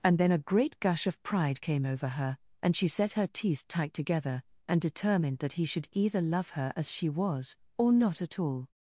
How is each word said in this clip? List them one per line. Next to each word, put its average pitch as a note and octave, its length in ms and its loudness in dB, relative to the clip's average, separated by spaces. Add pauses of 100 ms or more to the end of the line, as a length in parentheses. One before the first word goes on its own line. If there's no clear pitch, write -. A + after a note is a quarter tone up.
And F3 140 6
then F3+ 140 4
a E3+ 80 4
great A3 400 0
gush F3 260 0
of F3 160 -4
pride D3+ 400 -2
came C#3+ 240 0
over C3+ 240 -4
her, C3+ 300 -4 (240)
and F3 140 2
she F#3 120 2
set G3+ 260 0
her G3+ 140 0
teeth - 400 -2
tight D3+ 240 -2
together, C#3+ 520 -2 (220)
and F3 140 2
determined E3 600 0
that C#3+ 140 -4
he E3+ 120 0
should D3+ 260 -4
either G3+ 300 0
love E3+ 300 -2
her C3+ 240 -4
as - 160 -2
she E3 180 -2
was, D3 480 -4 (200)
or A#3+ 140 4
not A#3+ 300 4
at - 160 -6
all. C3 300 -2 (200)